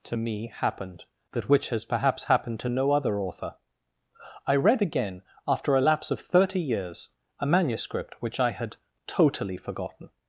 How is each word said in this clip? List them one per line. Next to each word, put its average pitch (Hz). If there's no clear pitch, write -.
To -
me 113
happened 92
that 120
which 139
has 113
perhaps 123
happened 120
to 123
no 131
other 131
author: 92
I 139
read 170
again, 107
after 139
a 131
lapse 151
of 127
thirty 185
years, 101
a -
manuscript 139
which -
I 123
had 110
totally 120
forgotten. -